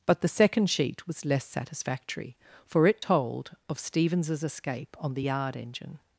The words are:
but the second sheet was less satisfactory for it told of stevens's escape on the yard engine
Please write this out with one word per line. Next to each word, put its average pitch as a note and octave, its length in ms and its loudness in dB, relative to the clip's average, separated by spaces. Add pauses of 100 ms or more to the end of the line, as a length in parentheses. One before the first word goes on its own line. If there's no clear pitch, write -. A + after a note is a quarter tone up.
but F3 140 4
the F3 60 0
second G#3 440 4
sheet - 340 -2
was - 200 -8
less C#3 200 2
satisfactory - 880 -8 (300)
for - 220 6
it - 160 2
told C3 560 0 (120)
of D3 120 -6
stevens's D#3+ 640 0
escape C#3 540 -6
on C#3 160 -4
the C3+ 80 -4
yard C3+ 340 -2
engine B2 440 -12 (200)